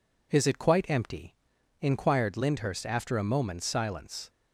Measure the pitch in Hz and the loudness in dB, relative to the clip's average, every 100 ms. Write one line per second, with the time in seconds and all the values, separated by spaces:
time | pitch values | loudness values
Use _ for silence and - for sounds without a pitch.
0 | _ _ _ 151 135 - - 175 - 139 | _ _ _ 2 2 2 4 4 2 -2
1 | - 80 85 _ _ _ _ _ 147 131 | -2 -8 -12 _ _ _ _ _ 0 2
2 | - 139 107 98 139 135 104 87 - 117 | 4 2 2 0 0 0 -2 -6 -4 -4
3 | - 117 101 139 110 87 - 127 110 87 | -2 -2 0 0 -2 -4 -4 -2 -2 -6
4 | - - - _ _ | -10 -14 -14 _ _